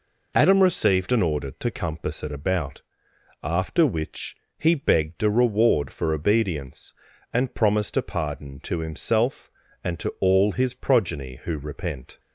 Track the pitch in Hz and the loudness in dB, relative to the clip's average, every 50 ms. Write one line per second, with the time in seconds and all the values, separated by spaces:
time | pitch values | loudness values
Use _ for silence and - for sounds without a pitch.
0 | _ _ _ _ _ _ _ 113 135 175 196 196 185 185 - - - 104 95 95 | _ _ _ _ _ _ _ 2 4 4 6 4 4 2 2 2 2 2 2 2
1 | 92 - 127 117 95 80 76 73 69 67 - _ - 120 - - - 80 76 - | 2 0 0 2 2 2 0 -2 -4 -6 -8 _ -4 -4 -4 -2 -4 -4 -4 -4
2 | - 76 73 - - 73 73 71 71 92 92 90 73 67 - - _ _ _ _ | -6 -6 -6 -4 -6 -6 -6 -4 -2 0 0 0 -2 -4 -8 -14 _ _ _ _
3 | _ _ _ _ _ _ _ _ - 78 82 90 92 - _ - 165 127 87 80 | _ _ _ _ _ _ _ _ -4 -2 0 0 -2 0 _ 2 2 2 2 -2
4 | 78 - - - - - - _ _ _ _ _ - 165 170 143 _ - 92 80 | -4 -4 -6 -12 -12 -12 -12 _ _ _ _ _ 0 0 0 2 _ 2 2 2
5 | 78 78 - _ 107 107 104 117 123 117 101 104 117 117 92 76 71 67 - - | 2 -2 -4 _ 0 2 2 2 2 2 2 4 4 4 4 2 0 -4 -4 -4
6 | 87 80 78 76 80 101 107 117 107 98 82 71 69 67 - - - - _ _ | -2 0 0 0 2 2 2 2 0 0 -4 -4 -6 -8 -12 -14 -16 -16 _ _
7 | _ _ _ _ _ _ - 120 135 127 _ - 113 104 104 107 104 - - 135 | _ _ _ _ _ _ -2 -2 -2 -2 _ 2 2 2 4 2 -2 0 -4 -4
8 | - - - 90 80 76 73 71 76 69 69 67 - - 95 82 80 80 78 - | -4 -2 -4 -2 -2 -2 -4 -6 -8 -10 -10 -10 -6 -4 -4 -2 -2 -4 -6 -6
9 | - - 113 110 117 123 - - - _ _ _ _ _ _ _ - 92 85 - | -2 0 2 2 2 0 -4 -12 -20 _ _ _ _ _ _ _ -6 -4 -4 -2
10 | - 107 - _ 98 92 92 95 101 104 92 101 131 123 - _ - - 135 120 | -4 -6 -4 _ 2 2 4 4 2 2 0 -2 -2 -2 -4 _ 0 2 2 2
11 | 98 - 80 71 67 65 64 67 - 87 80 73 69 73 71 - - 87 71 65 | 2 0 -6 -6 -8 -8 -10 -10 -6 -4 -4 -4 -4 -8 -8 -4 -6 -6 -6 -6
12 | 65 - - _ _ _ | -12 -18 -20 _ _ _